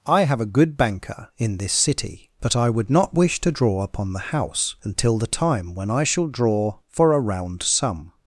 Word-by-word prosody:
I 185 +6 +5
have 140 -8 0
a 110 - -2
good 145 +7 +3
banker 100 -6 -3
in 110 -5 -3
this 100 -1 -3
city, - - 0
but - - 0
I 120 0 +2
would 115 -2 -2
not 170 +4 +3
wish 175 -1 +3
to 175 - +1
draw 120 - 0
upon 100 0 -6
the 95 - -7
house - - -2
until 105 +3 0
the 115 +1 -2
time 115 - -1
when 95 +3 -5
I 140 +6 +1
shall 170 +4 +1
draw 105 -6 -1
for 165 -1 +4
a 145 - +3
round 90 -7 -5
sum. 80 +2 0
115 Hz, 210 wpm, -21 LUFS, 100-145 Hz, -, I